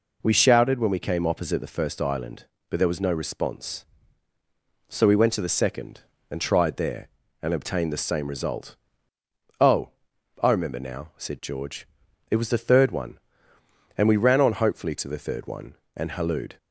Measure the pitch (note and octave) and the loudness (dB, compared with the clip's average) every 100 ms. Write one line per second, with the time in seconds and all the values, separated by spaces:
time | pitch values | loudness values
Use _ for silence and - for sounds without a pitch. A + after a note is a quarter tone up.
0 | _ _ A2+ G#2+ - A#2+ A#2+ C3 A2 F#2+ | _ _ 0 4 6 6 6 2 0 0
1 | - F2+ E2+ D#2+ D#2+ E2 - - D#2 - | 0 0 0 -2 -2 -4 -4 -4 -4 -2
2 | D2 C#2 A#1+ A1+ - _ _ F2 F2+ E2+ | -4 -4 -6 -14 -20 _ _ -2 0 0
3 | F#2 E2 D2+ - D2+ - - - _ _ | -2 -2 -6 -4 -4 -4 -14 -14 _ _
4 | _ _ _ _ _ _ _ _ _ - | _ _ _ _ _ _ _ _ _ 2
5 | G#2 G#2 A#2 G#2+ F2 - G2+ - G#1+ - | 4 6 4 2 -4 0 -2 -2 -12 -16
6 | _ _ _ E2 - F#2 E2 D2+ D#2+ A1+ | _ _ _ -8 0 2 2 -2 -6 -6
7 | G#1 _ _ _ E2 E2 - F#2 E2 D2 | -14 _ _ _ -4 -4 -2 -2 -2 -4
8 | - D#2 C#2+ C#2 D2 A#1 - - _ _ | -4 -4 -4 -6 -6 -6 -10 -20 _ _
9 | _ _ _ _ _ _ C3+ G2+ B1+ _ | _ _ _ _ _ _ 4 4 -2 _
10 | _ _ _ - B2 G2+ D#2+ B1 C2 B1+ | _ _ _ -2 2 2 -2 -6 -8 -10
11 | D#2 _ - C#2+ - C2+ C#2+ - - _ | -12 _ -10 -8 -6 -6 -8 -10 -16 _
12 | _ _ _ A2+ A2+ A#2 - B2+ C3+ E2 | _ _ _ -2 0 -2 4 4 4 0
13 | A#1 - _ _ _ _ _ _ _ - | -8 -14 _ _ _ _ _ _ _ 2
14 | G#2+ G#2+ A#2+ C3+ C3 G2+ A2 - E2+ D2 | 4 4 4 4 2 2 0 0 -6 -6
15 | - D2 - A#1 G#1+ G1+ G#1 - _ - | -6 -6 -6 -6 -6 -10 -12 -18 _ -8
16 | D#2+ F2+ E2 D2+ A1+ - _ | -6 -2 -2 -2 -6 -14 _